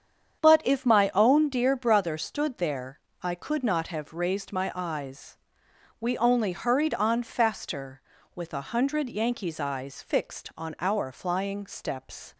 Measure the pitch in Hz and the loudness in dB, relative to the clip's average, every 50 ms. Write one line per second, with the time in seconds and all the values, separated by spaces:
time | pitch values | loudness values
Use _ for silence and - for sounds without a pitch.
0 | _ _ _ _ _ _ _ _ - 311 320 311 - 262 277 254 - 240 226 202 | _ _ _ _ _ _ _ _ 8 8 8 8 6 0 0 2 4 4 4 4
1 | 202 - - 190 214 240 277 302 311 285 - 247 240 262 269 247 - 233 220 208 | 4 4 4 4 6 6 6 4 4 2 0 0 2 2 0 0 2 4 4 4
2 | 175 170 156 156 - - - 285 294 302 240 - 180 156 143 131 127 131 139 _ | 2 0 -4 -4 -8 -8 -4 -2 -2 -2 -2 -2 -2 -2 -2 -4 -6 -10 -14 _
3 | _ _ _ _ - 180 175 - - - 202 208 247 233 180 165 160 - 180 156 | _ _ _ _ -6 -6 -6 -6 -4 -4 -2 0 0 0 0 0 -2 -2 -4 -6
4 | 147 147 156 165 175 180 190 202 - - 202 185 190 190 - 180 180 170 160 147 | -6 -6 -4 -2 0 0 0 -2 -4 -6 -4 -4 -4 -4 -4 -6 -6 -4 -4 -6
5 | 139 135 135 - - - - _ _ _ _ _ _ _ _ _ _ _ _ _ | -6 -8 -12 -14 -20 -20 -20 _ _ _ _ _ _ _ _ _ _ _ _ _
6 | 220 240 254 - - 247 247 240 220 190 180 - - 240 247 277 311 311 - - | -4 -2 0 2 2 4 4 4 2 0 -2 -2 0 2 2 2 2 0 0 0
7 | 208 220 233 240 240 - - - 233 220 196 - - - 196 143 135 135 131 - | 0 0 0 0 -2 -6 0 2 2 2 0 -4 -10 -8 -8 -8 -8 -10 -14 -18
8 | _ _ _ _ _ _ _ 175 175 - - 139 135 - - 233 262 277 294 302 | _ _ _ _ _ _ _ -10 -8 -6 -6 -8 -8 -2 0 0 0 0 0 -2
9 | 294 240 156 202 220 240 240 - 202 170 156 - 147 139 139 131 131 139 - - | -4 -2 -4 -2 -2 -2 -2 -2 -4 -6 -4 -4 -4 -4 -4 -4 -6 -8 -12 -14
10 | - _ - 247 - - - - - - - - 165 160 - - 165 185 214 208 | -6 _ 0 0 0 -2 -14 -16 -16 -16 -12 -8 -8 -8 -6 -4 -2 -2 0 0
11 | 139 131 - - - 180 175 185 196 202 196 202 202 - - - - 156 135 131 | -2 -4 -8 -6 -4 -2 -2 0 -2 -2 -6 -8 -10 -12 -14 -8 -6 -6 -6 -6
12 | _ - - - - - - | _ -14 -18 -16 -16 -18 -20